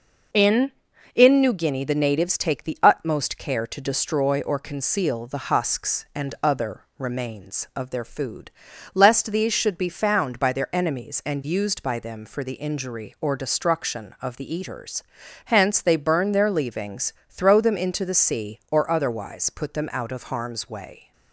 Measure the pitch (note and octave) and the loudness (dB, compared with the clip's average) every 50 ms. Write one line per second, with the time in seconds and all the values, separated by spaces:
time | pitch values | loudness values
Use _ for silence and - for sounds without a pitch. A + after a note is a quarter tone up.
0 | _ _ _ _ _ _ - G#3+ G3+ G3+ G#3+ A#3+ C4 C#4 _ _ _ _ _ _ | _ _ _ _ _ _ 2 4 6 6 6 4 2 0 _ _ _ _ _ _
1 | - - _ - B3 C4 C#4 C#4 C4+ C4 G#3+ E3+ E3+ D3+ C3+ C3 C3+ C3+ C#3+ D3 | -20 -4 _ 8 8 8 8 6 4 4 2 2 0 0 0 0 0 0 2 2
2 | D3 C#3+ C#3+ C#3+ F3 F3+ - - - E3 D3 - - E3 D3+ - - G#3 - - | 4 2 4 2 0 0 -2 -2 -2 -2 -2 -2 -4 -8 -2 6 6 6 6 6
3 | - D#3+ D#3 D3 C3+ - - - - D3 C3+ A2+ A2+ - - D3 C3+ C#3 C3 - | -2 -2 -2 0 -2 -4 -8 -8 -6 -4 -2 -2 -2 -4 -8 -6 -6 -4 -4 -4
4 | - - D#3+ C#3+ C3+ C#3 C#3 C#3+ - - C#3+ C3+ - - C#3+ C#3 C3 - - G3+ | -4 -2 0 0 2 2 0 0 0 -2 -4 -4 -4 -8 -8 -6 -4 -4 -2 0
5 | F#3+ D3+ A#2+ A#2 A#2 C3 - C#3 - - D3+ B2+ A#2+ - - - - - - - | 0 0 -2 -2 -6 -8 -8 -8 -2 0 0 2 2 0 -6 -4 -4 -6 -6 -6
6 | - _ _ D3 C#3+ C#3 - - - D#3 C#3 C3 A#2 G#2+ F#2+ - _ _ _ _ | -8 _ _ -6 -6 -6 -4 0 0 0 2 0 -2 -6 -6 -12 _ _ _ _
7 | C3+ B2 B2 B2+ B2 A#2 A2 G#2 F2+ F#2 - - - - _ C3 C3 C3 - B2 | -6 -4 -4 -4 -4 -6 -8 -12 -14 -12 -10 -10 -10 -8 _ -8 -6 -4 -4 -6
8 | A2+ - - - C#3+ A#2+ G#2 C#2+ C#2 - _ - - - - - - - _ F#3 | -6 -6 -6 -6 -4 -4 -6 -10 -14 -18 _ -20 -20 -20 -20 -20 -20 -6 _ 6
9 | G3 G#3+ A#3 - - A3+ G3+ A3 A3 G3+ - - - A3 F3 - F#3 F3 - - | 6 6 6 4 -2 -2 0 0 0 0 0 0 0 -2 -2 -2 -4 -6 -2 -2
10 | - G#3 G#3 G3 D#3 B2+ B2 - C#3 C3 B2+ C3+ C3+ - - - F3+ E3 C#3 B2+ | 0 0 2 0 0 -2 -2 0 0 0 2 0 -4 -2 0 0 0 0 -2 -4
11 | - - - - _ C#3+ C#3+ C#3+ C3 D3 E3+ F#3+ G3+ G#3 G3 - - C#3+ A#2+ A#2 | -6 -8 -10 -6 _ -4 -4 -4 -2 -2 -2 0 0 -2 -4 -4 -4 -4 -4 -4
12 | - A#2 A2+ G#2+ G#2+ - - C#3+ C3 B2+ C3 - D3 D3 D3+ C#3+ C3 B2+ A#2 A2+ | -4 -8 -10 -10 -12 -10 -8 -6 -6 -6 -6 -6 -4 -4 -4 -4 -4 -6 -8 -8
13 | G#2+ A2 - _ - D3 C#3 C3 C#3 - - - - F3 E3 - - - - A2+ | -10 -12 -10 _ -2 -2 -2 -2 -4 -4 -4 -2 0 0 0 0 -2 -8 -6 -8
14 | G#2+ G2 - _ - B2+ B2 - C#3 - D#3 F3+ A3 - F#2+ B1+ - - - - | -10 -12 -12 _ -8 -8 -6 -6 -8 -6 -6 -6 -6 -8 -10 -12 -12 -10 -12 -12
15 | - _ _ - - - - - - - A#3+ G#3 F#3+ G3+ G#3 - - F3 E3 D#3 | -12 _ _ -20 -20 -20 -20 -20 -4 2 4 4 4 4 2 0 2 2 2 2
16 | C#3+ D#3+ D#3+ E3+ F#3 G#3 G3+ G3 G#3 G#3+ G3 D#3+ C#3 A#2+ - A2+ G#2 G#2 G2 - | 2 2 2 2 2 2 2 2 2 2 2 0 -2 -2 -4 -6 -8 -8 -8 -6
17 | - - - _ _ _ - - F#3 F#3+ G3+ G#3+ G#3 A3+ G#3+ - F#3 F#3 F3 - | -8 -8 -8 _ _ _ -8 2 4 6 6 6 6 2 0 2 -2 -2 -2 -4
18 | G3 F3 F#3 - - - C#3+ A#2 G#2+ G#2 A2 _ _ _ - D#3 - - E3 D#3+ | -4 -2 0 0 0 0 -2 -2 -4 -6 -10 _ _ _ 2 2 2 2 0 0
19 | C#3+ B2+ A2+ A2 G2+ - - - - - _ - D3+ C#3 - D3+ D3+ - - C3 | 0 0 -2 -4 -8 -10 -8 -6 -6 -6 _ -6 -8 -6 -4 -6 -6 -4 -4 -6
20 | A#2+ A2 B2+ B2+ - - C#3 A#2+ A#2 A#2+ A#2 A2 - - A2 G2+ F#2 - - - | -4 -4 -6 -10 -8 -6 -6 -4 -4 -6 -8 -10 -10 -10 -10 -10 -10 -12 -16 -20
21 | - _ _ _ _ _ | -20 _ _ _ _ _